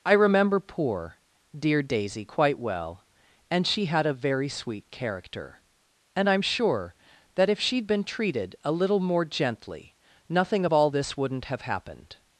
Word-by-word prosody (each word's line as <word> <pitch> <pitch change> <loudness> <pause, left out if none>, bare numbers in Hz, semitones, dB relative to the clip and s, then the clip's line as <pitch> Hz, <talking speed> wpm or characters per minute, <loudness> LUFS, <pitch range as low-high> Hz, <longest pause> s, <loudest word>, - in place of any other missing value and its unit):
I 190 - +6
remember 200 -1 +6
poor, 155 - -5 0.4
dear 150 0 +2
Daisy 105 -5 -3
quite 145 +5 +2
well, 85 -7 -7 0.5
and 180 +1 +2
she 210 -2 +2
had 160 -3 +1
a 150 - +2
very 135 +1 -1
sweet 115 -3 -8
character. 95 -7 -9 0.5
And 195 +2 +3
I'm 195 0 +4
sure 100 - 0 0.4
that 190 +2 +4
if 210 -1 +2
she'd 255 +1 +1
been 210 -1 +1
treated 190 - -3
a 145 - -1
little 190 +5 +2
more 175 -2 +1
gently, 125 -7 -5 0.3
nothing 180 +3 +1
of 175 - +1
all 150 -1 +6
this 140 -1 -2
wouldn't 130 -2 -3
have - - -6
happened.' - - -8
155 Hz, 160 wpm, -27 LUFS, 125-195 Hz, 0.5 s, I